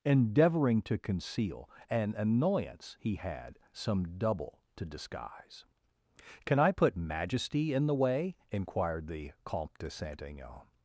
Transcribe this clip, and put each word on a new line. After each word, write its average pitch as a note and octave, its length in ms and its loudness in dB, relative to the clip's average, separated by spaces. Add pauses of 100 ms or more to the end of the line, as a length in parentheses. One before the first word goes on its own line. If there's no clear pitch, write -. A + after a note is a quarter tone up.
endeavoring C#3 760 6
to - 160 0
conceal F2+ 720 -4 (220)
an A2 260 0
annoyance A#2 840 0
he G#2 160 -2
had C2+ 420 -8 (140)
some F#2 460 -2
double G2+ 440 -2 (140)
to - 80 -6
disguise. - 800 -12 (800)
"Can C3+ 140 2
I F3 140 6
put E3 260 2
majesty A#2 760 -2
in C#3 140 2
the D3 80 2
way?" C3+ 420 0 (140)
inquired F2 560 -2
the D2+ 260 -10 (120)
Comte - 340 -6
de D2+ 120 -8
Saint D2 320 -10
Aignan. C2+ 440 -14 (180)